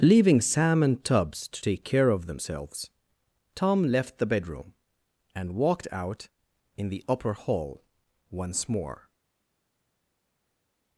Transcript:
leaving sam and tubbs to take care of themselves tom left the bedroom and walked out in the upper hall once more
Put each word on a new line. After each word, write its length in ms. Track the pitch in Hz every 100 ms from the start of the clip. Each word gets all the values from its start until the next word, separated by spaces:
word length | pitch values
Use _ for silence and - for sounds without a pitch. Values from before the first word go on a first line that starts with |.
leaving 380 | 156 226 190 135
sam 400 | - - 165 165
and 220 | 143 127
tubbs 440 | - 120 80 - -
to 140 | -
take 240 | 107 95
care 260 | - 135 131
of 180 | 98 85
themselves 640 | 69 - 76 71 - - _ _ _ _ _ _ -
tom 260 | 190 196
left 360 | 156 127 131 -
the 80 | 113
bedroom 480 | 107 85 71 78 _ _ _ _ _ _
and 220 | 92 90 95
walked 320 | 147 175 -
out 380 | 92 90 104 - _ _ _ _ -
in 120 | 101
the 140 | 92 -
upper 240 | 127 117
hall 500 | 101 - 98 73 - _ _ _ _ _
once 380 | 90 90 90 -
more 400 | 107 76 - _ _ _ _ _ _ _ _ _ _ _ _ _ _ _ _ _ _ _